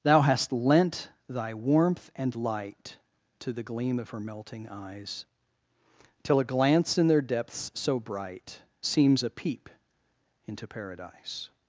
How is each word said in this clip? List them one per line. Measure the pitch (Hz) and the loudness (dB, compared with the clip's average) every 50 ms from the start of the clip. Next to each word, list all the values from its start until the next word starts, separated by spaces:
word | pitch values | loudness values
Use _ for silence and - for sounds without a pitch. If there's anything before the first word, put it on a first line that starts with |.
| _ | _
Thou | 147 151 156 | 8 6 8
hast | 139 143 131 123 - - | 8 6 4 2 0 -2
lent | 131 120 120 131 147 165 185 175 - - - - _ _ _ | -2 0 4 6 6 6 6 4 -2 -6 -12 -14 _ _ _
thy | - 123 123 113 113 113 | -8 -6 -6 -6 -6 -8
warmth | 107 113 135 147 156 165 180 180 - - - _ | -4 0 4 6 6 6 4 2 -2 -6 -18 _
and | - 135 127 120 | -4 -4 -4 -2
light | 117 117 117 110 104 101 101 - _ _ - - _ _ _ _ _ _ _ _ _ | -2 -2 -2 -2 -4 -6 -8 -14 _ _ -20 -20 _ _ _ _ _ _ _ _ _
To | - 131 | -8 -8
the | 117 120 113 | -6 -6 -8
gleam | 113 117 117 123 127 127 123 | -6 -6 -4 -2 -2 -2 -2
of | 113 - | -4 -6
her | - 110 | -10 -10
melting | 104 110 107 107 107 - - 113 110 | -8 -8 -10 -12 -14 -14 -14 -14 -12
eyes, | 113 98 101 98 95 98 101 101 98 - - - _ _ _ _ _ _ _ _ _ _ _ _ _ _ _ - _ _ _ _ | -12 -12 -12 -12 -12 -12 -12 -12 -12 -14 -14 -16 _ _ _ _ _ _ _ _ _ _ _ _ _ _ _ -20 _ _ _ _
Till | - 147 135 | 2 2 2
a | 131 | 2
glance | 113 131 127 131 139 151 170 170 - - | 0 0 2 4 4 4 4 2 2 2
in | 180 165 | 2 4
their | 160 156 151 | 4 4 4
depths | 139 120 123 117 120 - - - - - _ | 2 0 -4 -4 -4 -8 -12 -14 -14 -12 _
so | - - 151 135 123 | -4 -2 -2 -2 -2
bright | 110 120 104 98 98 95 92 - _ - - - _ _ _ _ | -4 -6 -8 -8 -8 -10 -12 -14 _ -20 -20 -20 _ _ _ _
Seems | - - - 156 143 135 135 127 127 | -8 -2 2 4 4 4 4 2 0
a | 113 | -6
peep | _ - - 165 123 - _ - - _ _ _ _ _ _ _ _ _ _ _ _ _ _ | _ -4 -6 -6 -6 -6 _ -20 -20 _ _ _ _ _ _ _ _ _ _ _ _ _ _
into | - 107 - 113 | -12 -10 -10 -12
Paradise. | 104 - 117 104 95 90 87 90 85 - - _ - - - - - _ _ _ | -12 -10 -10 -10 -10 -10 -12 -14 -16 -16 -16 _ -12 -12 -12 -14 -14 _ _ _